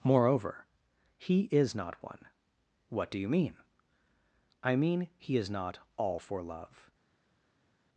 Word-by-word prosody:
Moreover, 130 0 +4 0.5
he 190 +3 +2
is 140 -6 +5
not 105 - -7
one." - - -14 0.6
"What - - -3
do 100 - -4
you 100 - -3
mean?" 165 0 +2 1.1
"I 130 0 +3
mean 175 +4 +2
he 135 - -3
is 110 -6 +1
not 95 -3 -5 0.2
all - - -1
for 100 -2 -7
love." 85 -1 -13
130 Hz, 130 wpm, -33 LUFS, 100-155 Hz, 1.1 s, is